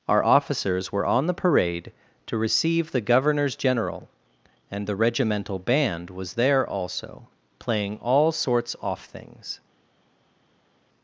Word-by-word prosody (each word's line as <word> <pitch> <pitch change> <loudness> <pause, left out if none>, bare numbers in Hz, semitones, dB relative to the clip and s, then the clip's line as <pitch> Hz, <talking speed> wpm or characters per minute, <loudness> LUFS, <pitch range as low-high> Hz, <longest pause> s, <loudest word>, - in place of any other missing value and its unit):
Our - - +3
officers 95 0 +2
were 100 - -1
on 130 +6 +2
the 180 - +1
parade 85 - +1 0.4
to 115 - -2
receive 160 +10 +1
the 125 - +1
governors 135 +4 +2
general, 130 -4 -1 0.6
and 100 0 -5
the 105 -1 -3
regimental 110 -3 0
band 95 - 0
was 95 -1 -8
there 130 +2 +3
also, 90 -2 -6 0.3
playing 105 -2 -2
all 145 +6 +4
sorts 120 -6 -1
off - - -5
things. - - -12
115 Hz, 125 wpm, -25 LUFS, 100-135 Hz, 0.6 s, all